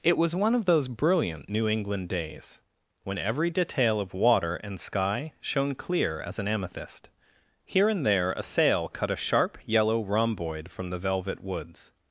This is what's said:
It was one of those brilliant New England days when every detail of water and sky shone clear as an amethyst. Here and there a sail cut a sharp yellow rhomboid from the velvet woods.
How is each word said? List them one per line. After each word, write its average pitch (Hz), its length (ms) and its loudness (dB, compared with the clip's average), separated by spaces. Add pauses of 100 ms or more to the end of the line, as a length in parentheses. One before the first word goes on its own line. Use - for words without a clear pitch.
It 160 140 6
was 165 180 2
one 214 200 2
of 226 100 0
those 156 220 4
brilliant 127 600 0
New 110 200 0
England 101 420 0
days 85 500 -4 (440)
when - 160 -4
every 127 320 0
detail 127 480 2
of 98 160 -4
water 95 400 4
and 101 240 -8
sky 104 600 -2
shone 139 360 -2
clear 87 440 -2
as - 200 -6
an 98 80 -2
amethyst. 98 640 -6 (540)
Here 196 240 2
and 208 160 -2
there 92 300 2
a - 80 -4
sail 104 460 2
cut 101 240 -2
a 95 40 0
sharp 135 480 0
yellow 110 400 2
rhomboid 92 680 -2
from 92 200 -6
the 90 80 -4
velvet 95 460 -2
woods. 82 480 -6 (180)